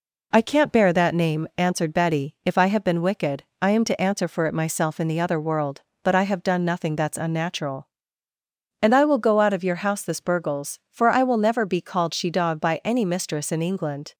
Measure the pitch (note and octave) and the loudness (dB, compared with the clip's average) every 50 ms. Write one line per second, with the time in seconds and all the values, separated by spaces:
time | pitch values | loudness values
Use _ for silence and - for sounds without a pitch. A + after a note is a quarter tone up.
0 | _ _ _ _ _ _ - A3 A3 - - D4 D4+ - - A#3 G#3 F3+ E3+ F#3 | _ _ _ _ _ _ 2 2 2 4 2 2 2 4 4 4 4 4 4 4
1 | F3 E3 D3+ E3+ E3+ D#3+ D#3 D#3 D#3+ - _ - F3+ F3+ F3+ - F3 D#3 D#3 F3 | 2 2 2 0 0 0 0 -2 -4 -6 _ -2 0 0 0 0 -4 -2 0 0
2 | F3 E3+ D#3+ C#3+ C#3 D#3 _ _ _ F3+ - F#3+ F3+ F#3+ G#3 G#3+ - F#3 E3+ E3+ | 0 2 0 0 -2 -4 _ _ _ -2 2 2 2 2 2 0 0 0 0 0
3 | E3 F#3 G#3 _ - D3 C#3+ C#3 _ _ _ _ F3+ G3 G#3 A3+ A3+ - G3+ - | 0 -2 -2 _ -4 -4 -4 -6 _ _ _ _ 0 2 2 2 2 0 0 0
4 | F#3 F#3+ G3+ - F#3+ D#3+ - - E3 D3+ - D#3+ D#3+ D#3+ - - E3+ D#3 - - | 0 0 0 -2 -4 -4 -2 -2 -2 0 0 -2 -4 -2 -2 -2 -2 -2 -2 -2
5 | E3 D#3+ D#3 E3 E3+ F3 F3 D#3 D3+ D#3+ D#3 D#3 D3 C#3 C#3 - _ _ _ _ | -4 -2 0 -2 -2 -2 -2 -2 -2 -2 -2 -2 -2 -4 -6 -10 _ _ _ _
6 | _ F#3 F#3 F#3 G3 G3 G#3 F3 _ G3 F3+ F3+ F3 F3 E3+ F3 - D#3+ D3+ D3+ | _ 2 2 2 2 0 -2 -2 _ 0 0 0 0 -2 -2 -2 -4 -4 -2 -2
7 | D#3 D3+ - - D#3+ E3 D#3+ D#3+ E3 F3 - - D#3 C#3 C3+ C3+ C3+ _ _ _ | -2 -4 -4 -4 -4 -4 -2 -2 -4 -4 -6 -6 -6 -6 -6 -8 -12 _ _ _
8 | _ _ _ _ _ _ _ _ _ _ _ _ _ _ _ _ - G#3+ A#3+ C4+ | _ _ _ _ _ _ _ _ _ _ _ _ _ _ _ _ 2 4 6 6
9 | D4 D4+ D4 A#3 - A3+ G#3 G#3+ G#3 G#3 G3+ F3 F#3 F3+ F3 E3+ G3+ G3+ G3+ G3+ | 6 4 2 2 4 2 4 4 4 2 2 0 -2 -2 -4 -2 -2 -2 -2 -2
10 | - - D#3+ - _ - F3 F3 E3 D#3 D3 C#3+ C#3+ - - _ _ _ _ - | -4 -6 -6 -4 _ -2 -2 0 0 -4 -4 -4 -6 -10 -12 _ _ _ _ 2
11 | A#3 A#3 G3 B3+ C4 B3+ B3 A3 G#3 A3 A#3 A#3+ A3 F3 G3 F3 _ - - F#3 | 2 4 4 4 2 2 2 2 2 2 2 0 -2 -2 -2 -4 _ -2 -2 -2
12 | E3+ E3 - - - F3 D#3+ F#3+ F3 E3 D#3+ D#3 - E3 E3 - _ G3+ A#3+ B3+ | -2 0 -2 -4 -4 -2 0 0 0 0 -2 -2 -2 -2 -2 -2 _ -2 0 0
13 | G#3+ F3 E3+ F#3 - - E3 D3+ D3 - E3 D#3+ E3 F3 G3 F#3 E3 D3+ C#3+ C#3 | 0 0 -2 -4 -4 -4 -4 -6 -4 -4 -4 -2 -2 -2 -2 -4 -4 -6 -6 -8
14 | D3 - _ | -10 -14 _